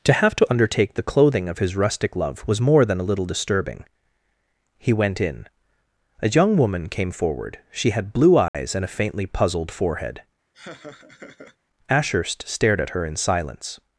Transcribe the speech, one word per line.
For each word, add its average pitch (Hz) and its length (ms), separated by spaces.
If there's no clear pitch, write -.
To 139 80
have 214 240
to - 120
undertake 113 460
the 113 80
clothing 131 440
of 85 120
his 95 160
rustic 101 400
love 78 320
was 107 120
more 135 280
than 92 160
a 90 80
little 95 160
disturbing. 90 580
He - 160
went 104 260
in. 67 280
A 110 80
young 190 260
woman 95 320
came 92 240
forward; 69 460
she - 200
had 101 240
blue 160 240
eyes 80 380
and 95 100
a - 80
faintly 104 320
puzzled 87 440
forehead. 78 520
Ashurst - 600
stared 104 340
at - 80
her 85 160
in 78 100
silence. 85 640